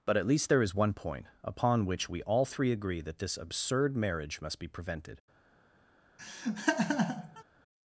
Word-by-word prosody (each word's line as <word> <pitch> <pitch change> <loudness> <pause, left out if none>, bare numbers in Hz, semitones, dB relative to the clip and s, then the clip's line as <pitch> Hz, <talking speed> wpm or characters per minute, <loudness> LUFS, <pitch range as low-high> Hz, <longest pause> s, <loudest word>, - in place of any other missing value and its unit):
"But 105 0 +3
at 105 - +2
least 145 +5 +4
there 140 -6 +7
is 95 -4 -1
one 105 +1 +3
point 100 - -8 0.2
upon 120 -3 +2
which 90 -2 -2
we 85 -1 -6
all 125 +6 +3
three 130 -1 0
agree 95 -7 -3
that 80 +1 -10
this 95 -4 -2
absurd 130 - +1
marriage 85 -10 -2
must - - -5
be - - -10
prevented. 85 -3 -9
105 Hz, 155 wpm, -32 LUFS, 85-125 Hz, 0.2 s, there